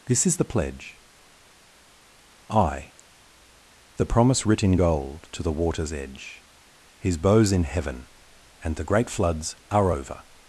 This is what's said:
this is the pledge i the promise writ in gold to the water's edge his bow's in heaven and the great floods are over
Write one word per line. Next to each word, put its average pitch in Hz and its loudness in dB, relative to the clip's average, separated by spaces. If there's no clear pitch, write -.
this 123 2
is 180 0
the - 0
pledge 67 -6
i 76 0
the - 0
promise 123 2
writ 104 2
in 92 4
gold 80 0
to - -10
the 82 0
water's 80 -2
edge 67 -14
his 90 0
bow's 98 4
in 92 2
heaven 73 -4
and 80 -4
the 80 -8
great 110 0
floods 85 -2
are 101 4
over 69 -6